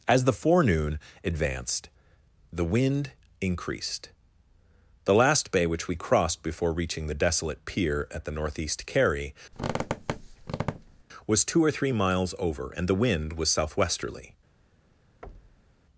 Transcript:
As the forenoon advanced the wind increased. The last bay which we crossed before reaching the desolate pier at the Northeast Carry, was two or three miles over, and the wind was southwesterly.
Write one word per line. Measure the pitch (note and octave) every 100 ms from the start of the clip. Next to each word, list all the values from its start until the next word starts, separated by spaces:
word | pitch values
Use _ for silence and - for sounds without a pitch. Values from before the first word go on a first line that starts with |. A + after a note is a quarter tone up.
| -
As | C3
the | C3
forenoon | A2 D#3 F3+ C3+ D#2+ D2+ D2+ - -
advanced | G2 D#2+ D2 B1+ A#1+ - - _ _ _ _ _ _
the | E2
wind | E2+ A2 C3+ C#3 C#3 - _ _
increased. | F#2+ F2 - A#1 - - - - _ _ _ _ _ _ _ _
The | -
last | G2+ C3 D3+ -
bay | F#2
which | E2+ E2 -
we |
crossed | E2+ - A2+ E2+ -
before | E2 F2 E2+
reaching | D#2+ E2 - D#2
the |
desolate | D2 F2 - D#2+ -
pier | - - D#2+ D2 -
at | E2
the | D2+
Northeast | D2+ D2+ D#2+ D#2 -
Carry, | - C#3+ A2+ C#2+ C#2+ - - - - - - - - - - - - - - - - - _ -
was | - G#2+
two | - E3+
or | D#3
three | - C#3
miles | A#2 F#2+ F#2 F#2 -
over, | E2 C#2 B1+
and | - F2+
the | F#2+
wind | B2 E2+ D#2
was | D#2 D#2+
southwesterly. | - D2+ - F#2 - A#1+ A#1 - _ _ _ _ _ _ _ _ _ - - - _ _ _ _